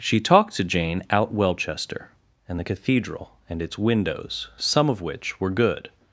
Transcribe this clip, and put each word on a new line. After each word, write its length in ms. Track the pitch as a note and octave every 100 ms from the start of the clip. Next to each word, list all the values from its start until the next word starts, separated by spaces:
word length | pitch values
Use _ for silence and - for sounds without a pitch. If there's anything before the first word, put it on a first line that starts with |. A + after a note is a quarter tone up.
She 160 | - A2
talked 360 | A2 F#3+ G#3+
to 80 | -
Jane 400 | F2+ F2+ E2 F2+ -
out 200 | G#2 A2
Welchester, 760 | G#2+ F#2+ F2+ - D2+ - - - _ _ _ -
and 100 | F2
the 60 |
Cathedral, 760 | F2+ F#2+ - B2+ F#2 - - _ _
and 140 | E2
its 160 | D#2+ -
windows, 720 | G#2+ A2+ E2+ - - - - -
some 320 | - D3 D3+
of 120 | G#2+
which 380 | E2+ - - -
were 120 | F#2+
good. 380 | F#2+ A2+ D2 - _ _